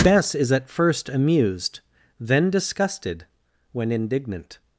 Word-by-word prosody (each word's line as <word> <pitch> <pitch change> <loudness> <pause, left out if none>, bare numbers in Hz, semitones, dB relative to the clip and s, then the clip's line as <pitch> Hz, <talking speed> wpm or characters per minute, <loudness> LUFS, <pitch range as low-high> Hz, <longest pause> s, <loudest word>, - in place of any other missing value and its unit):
Bess 190 0 +5
is 140 -3 0
at 130 0 +2
first 170 -3 0
amused, 135 - +1 0.4
then 135 +10 +3
disgusted, 195 - -2 0.5
when 115 -1 -3
indignant. 110 - -5
135 Hz, 115 wpm, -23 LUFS, 115-170 Hz, 0.5 s, Bess